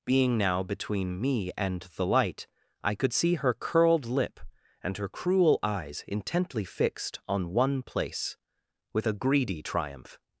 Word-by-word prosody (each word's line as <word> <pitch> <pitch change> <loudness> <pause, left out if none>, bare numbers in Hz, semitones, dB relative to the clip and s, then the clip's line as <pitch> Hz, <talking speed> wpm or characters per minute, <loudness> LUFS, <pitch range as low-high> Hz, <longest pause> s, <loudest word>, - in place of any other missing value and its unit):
Being 130 -2 +4
now 95 -3 +2
between 95 -1 -3
me 120 -8 0
and 95 -3 -1
the - - 0
light, - - +2 0.4
I 105 0 +1
could 130 +3 0
see 170 +5 +4
her 135 -6 +2
curled 165 0 +4
lip, 125 +2 -1 0.4
and 95 +1 -3
her 100 -1 -4
cruel 180 - +4
eyes 90 -9 -3
intently 110 - -2
fixed 90 - -2
on 95 -3 -2
one 130 +3 +2
place, - - -3 0.6
with 110 - 0
a 110 - +2
greedy 125 - +1
triumph. 70 -6 -5
105 Hz, 150 wpm, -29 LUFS, 95-135 Hz, 0.6 s, Being